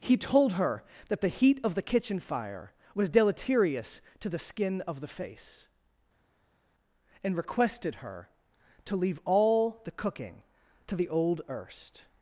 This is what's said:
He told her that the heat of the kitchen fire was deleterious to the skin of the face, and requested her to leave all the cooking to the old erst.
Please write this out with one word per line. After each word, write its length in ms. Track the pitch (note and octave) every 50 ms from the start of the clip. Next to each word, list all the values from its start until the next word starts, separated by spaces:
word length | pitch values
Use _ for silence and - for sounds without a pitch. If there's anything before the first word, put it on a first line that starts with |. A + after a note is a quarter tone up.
He 160 | - - B3+
told 360 | G#3+ - - B3 C#4 C#4+ B3 F3+
her 300 | F3+ F#3 C3+ A2 G#2 - - - - - -
that 120 | G#3 -
the 60 | -
heat 340 | F3+ - - B3+ C4+ C#4 C4+ -
of 120 | A3 E3
the 80 | G3 -
kitchen 360 | - B3 A#3 - - G3+ F3+
fire 540 | - - D3+ B2 A2 G2+ G2+ F#2 D#2+ F#2 _ _ _ - -
was 140 | G3 G#3 E3+
deleterious 920 | C#3+ A3+ A3 G#3 F#3+ - - - C4 B3 G3+ E3 C#3 B2 G#2+ - - - _ - _ _
to 80 | - G3+
the 100 | D#3 D#3
skin 420 | - - - - G#3 F#3+ F#3+ F#3
of 180 | - - D#3 C3+
the 80 | D3 C#3
face, 580 | - - F3 F2+ - - - - - - - _ _ _ _ _ _ _ _ _ _ _ _ _ _ _ _ _ _ _ _ _ _ _ _ _ _ _ _ _ _ _
and 160 | - G3 F#3
requested 580 | D#3+ D3+ - - A#3 A#3+ A3+ - - - E3 -
her 340 | - - A2 F#2+ F2+ F2+ _ _ _ _ _ _ _ _ _ _ - _
to 100 | - G3+
leave 240 | F#3 F3+ F#3+ E3 D3+ _
all 560 | F3+ F#3 G3+ G#3+ A3 A3+ A3+ A3+ A3+ A3+ - -
the 80 | E3+
cooking 520 | - - - G3+ - - B2 F#2+ - - _ _ _ _ _ _ _ _ _
to 80 | - F#3+
the 140 | E3+ F3+ -
old 320 | D#3 E3 E3 E3+ F3 D#3 - -
erst. 540 | C3+ A2 F#2 - - - - - _ - - _ _ _